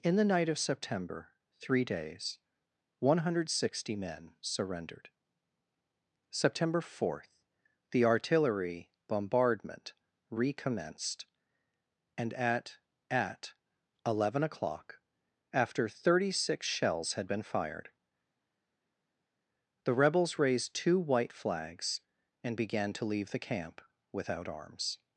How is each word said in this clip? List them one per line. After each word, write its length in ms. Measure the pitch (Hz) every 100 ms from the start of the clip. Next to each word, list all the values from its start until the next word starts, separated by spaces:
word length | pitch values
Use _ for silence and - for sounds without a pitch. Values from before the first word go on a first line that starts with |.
In 120 | 170
the 100 | 190
night 240 | 208 180 160
of 80 | 151
September 760 | - 135 - 101 87 82 - _ _ _
three 240 | - 127
days 540 | 123 92 78 82 - - _ _ _ _ _ _
one 220 | 127 170
hundred 300 | 165 170 160
sixty 460 | - 120 - -
men 380 | 104 92 80 80 _
surrendered. 680 | - - 95 87 80 - - _ _ _ _ _ _ _ _ _ _ _ _
September 500 | - 147 - 165 170
fourth 640 | - - 95 73 - _ _ _ _ _ _
the 120 | 127
artillery 880 | 117 113 - 160 147 101 90 87 - _ -
bombardment 840 | 107 101 127 123 110 - - - _ _ _ _
recommenced, 960 | 113 131 143 135 110 78 - - - - _ _ _ _ _ _ _ _ -
and 160 | 117
at 460 | - 120 120 - - _ _ _
at 420 | 127 95 113 - _ _ _ _ _
eleven 380 | 117 107 104 131
o'clock, 600 | 156 - 87 76 - - _ _ _ _ _
after 340 | 139 117 - 113
thirty 520 | - 180 175 196 180
six 260 | - -
shells 480 | - - 113 82 80
had 160 | - 95
been 140 | 101
fired, 480 | - 101 80 78 - _ _ _ _ _ _ _ _ _ _ _ _ _ _ _ _ _ _ _
the 80 | -
rebels 440 | 123 147 170 170 -
raised 380 | 135 123 -
two 240 | - 175 185
white 320 | 156 123 120
flags 680 | - 110 85 80 85 - - _ _ _ _
and 140 | 123 113
began 340 | 107 110 104
to 140 | 98
leave 260 | 110 104 101
the 160 | - -
camp 340 | 107 82 - - _ _
without 380 | 101 95 85 90
arms. 500 | 76 82 - - - _